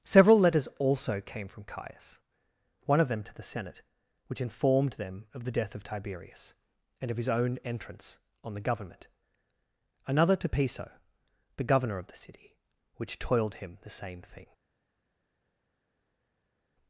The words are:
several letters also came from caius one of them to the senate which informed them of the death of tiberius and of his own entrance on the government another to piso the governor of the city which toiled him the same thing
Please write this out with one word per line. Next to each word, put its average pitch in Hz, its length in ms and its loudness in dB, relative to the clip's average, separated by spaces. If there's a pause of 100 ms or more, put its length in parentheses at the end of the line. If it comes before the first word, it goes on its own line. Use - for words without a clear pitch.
several 202 360 8
letters 160 280 4 (120)
also 135 420 2
came 101 260 -10
from - 160 -16
caius - 560 -12 (680)
one 143 140 4
of 156 80 4
them 110 160 -2
to - 100 -14
the - 100 -14
senate - 380 -8 (460)
which - 140 -6
informed 131 520 2
them 95 400 -10
of 120 100 -10
the 120 80 -4
death 117 260 -2
of 104 80 -10
tiberius 101 720 -10 (460)
and 123 100 -4
of 110 60 -2
his 117 100 -2
own 123 380 0
entrance - 540 -10 (240)
on 110 100 -8
the 104 80 -6
government 104 460 -6 (1000)
another 165 300 4
to 175 100 -6
piso - 440 -2 (680)
the 135 60 -4
governor 123 340 2
of 90 100 -8
the - 80 -20
city - 420 -16 (380)
which - 240 -8
toiled 110 360 0
him 92 260 -12
the - 80 -16
same 90 320 -10
thing - 260 -20 (2500)